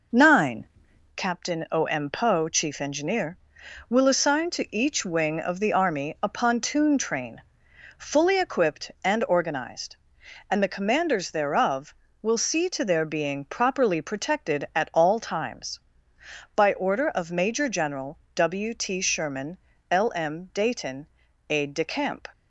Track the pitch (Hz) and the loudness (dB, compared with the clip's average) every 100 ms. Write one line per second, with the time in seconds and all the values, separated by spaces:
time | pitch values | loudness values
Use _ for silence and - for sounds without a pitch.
0 | _ 233 311 262 143 110 - _ _ _ | _ 6 8 8 4 -4 -14 _ _ _
1 | _ - 190 175 - 165 151 160 151 156 | _ -6 -4 -4 -4 -4 0 0 2 0
2 | 143 - 233 175 160 - 156 - 143 143 | -2 0 2 2 2 -2 -2 -4 -6 -4
3 | 147 226 160 185 _ - - - - 247 | -4 -4 -4 -10 _ -20 -20 -20 0 4
4 | 269 262 294 294 339 - - 208 277 - | 4 4 2 2 -2 -4 -4 -2 -2 -2
5 | 190 165 156 160 - 180 214 190 190 147 | -2 0 0 -2 -4 -2 0 2 2 -2
6 | 143 - 208 - 240 233 - 294 302 285 | -6 -6 -6 0 0 0 -2 0 2 2
7 | - 143 123 135 _ _ _ - - - | 0 -6 -6 -14 _ _ _ -20 -20 -18
8 | - 294 349 381 359 - 160 - - - | 0 4 4 2 0 2 0 0 -16 -4
9 | 185 220 220 175 165 139 117 - - - | -2 0 2 2 2 -6 -8 -12 -14 -16
10 | _ _ - - - 202 196 - 202 277 | _ _ -20 -20 -2 0 0 0 0 0
11 | 349 220 - 160 143 180 233 135 151 _ | 2 -2 -2 -2 0 2 2 0 -8 _
12 | _ _ 220 226 - 320 359 - 233 165 | _ _ -2 0 0 0 -2 -2 0 0
13 | 160 156 143 139 139 - 247 269 240 165 | 0 -2 -2 -4 -8 0 0 2 0 0
14 | - 208 - 302 - 147 131 160 156 165 | -4 -6 -2 -4 -2 -4 -2 -4 0 4
15 | 170 226 - 175 127 - - - _ _ | 4 2 -2 -6 -6 -10 -14 -14 _ _
16 | _ _ - - - - 202 - 185 202 | _ _ -20 -20 -4 4 4 4 0 0
17 | 302 - 165 175 190 233 285 180 151 139 | 0 -2 -2 -2 0 0 -2 0 -2 -4
18 | 135 160 _ - 165 190 214 226 - 185 | -10 -14 _ 0 0 2 -6 -6 -6 -2
19 | - - 156 135 143 185 _ _ _ 180 | -2 -2 -4 -4 -8 -12 _ _ _ 2
20 | 226 170 156 156 185 - 226 240 135 135 | 2 0 -4 -4 -8 -2 -2 -2 -6 -8
21 | 156 _ _ _ _ 151 143 143 160 - | -12 _ _ _ _ -2 -2 -4 -4 -2
22 | 269 62 - _ _ | -4 -6 -14 _ _